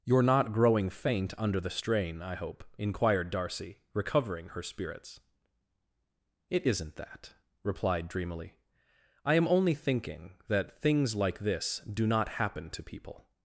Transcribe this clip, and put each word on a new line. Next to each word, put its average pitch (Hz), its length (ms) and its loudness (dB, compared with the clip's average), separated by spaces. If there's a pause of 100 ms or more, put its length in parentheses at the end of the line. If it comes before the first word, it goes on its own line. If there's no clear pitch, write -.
"You're 127 200 6
not 127 300 4
growing 113 360 6
faint 98 480 -2
under 104 240 0
the 90 80 -4
strain, 87 540 -2
I 92 100 -6
hope?" 82 300 -8 (140)
inquired 101 520 0
Darcy, 92 520 -6 (120)
recovering 98 560 -2
her 87 140 -8
spirits. - 560 -10 (1300)
"It - 180 0
isn't 92 300 0
that," - 380 -14 (300)
replied 90 460 0
dreamily. 85 500 -6 (680)
"I 151 120 4
am 165 120 4
only 180 260 4
thinking 95 600 -4 (140)
that 98 320 0
things 147 340 2
like 101 240 0
this 101 420 -2
do 107 260 -2
not 110 220 2
happen 82 420 -4
to - 120 -12
people. - 440 -14 (180)